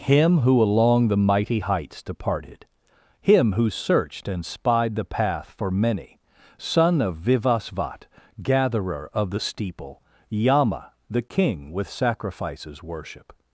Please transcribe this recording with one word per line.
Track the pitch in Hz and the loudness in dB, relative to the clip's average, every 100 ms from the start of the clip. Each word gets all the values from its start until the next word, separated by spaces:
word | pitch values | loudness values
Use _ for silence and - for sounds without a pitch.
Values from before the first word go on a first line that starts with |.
Him | - 143 165 175 | 4 4 6 4
who | 123 127 | 4 4
along | 107 107 117 120 117 | 4 4 4 4 2
the | |
mighty | 104 101 101 104 113 | 2 2 2 0 -4
heights | 101 95 90 - | -2 -2 -4 -12
departed, | - 92 - 80 - - - _ _ _ _ _ | -12 -6 -4 -4 -6 -20 -20 _ _ _ _ _
Him | - 202 117 | 4 4 4
who | 95 117 | 2 0
searched | - - 165 80 - - | 0 0 0 0 -8 -6
and | 90 85 | -6 -8
spied | - 123 117 117 110 | -4 0 2 0 -4
the | |
path | 98 - 104 82 - - | -6 -2 -2 -2 -10 -6
for | 98 | -2
many, | 95 117 98 - _ _ _ - _ | 2 2 0 -6 _ _ _ -20 _
Son | - 170 165 170 | -2 2 2 2
of | 104 80 | 0 -2
Vivasvat, | 92 127 123 117 - 92 73 - - _ _ - | 0 2 2 0 -2 -6 -6 -8 -20 _ _ -10
gatherer | 101 135 131 113 92 76 76 | -2 0 2 -2 -2 -6 -4
of | 110 101 | -4 -2
the | 95 | -4
steeple, | - - 98 - 71 67 _ _ _ | -6 -6 -8 -8 -14 -16 _ _ _
Yama, | 107 120 139 127 71 - _ _ | 0 2 4 2 -2 -10 _ _
the | 113 | -6
King, | - - 175 82 71 | -2 -2 -2 -2 -8
with | 87 101 | -6 -6
sacrifices | - 123 113 101 - 87 73 76 - | -2 -4 -2 -8 -6 -8 -8 -14 -14
worship. | 82 80 78 82 - - _ | -12 -12 -12 -18 -20 -20 _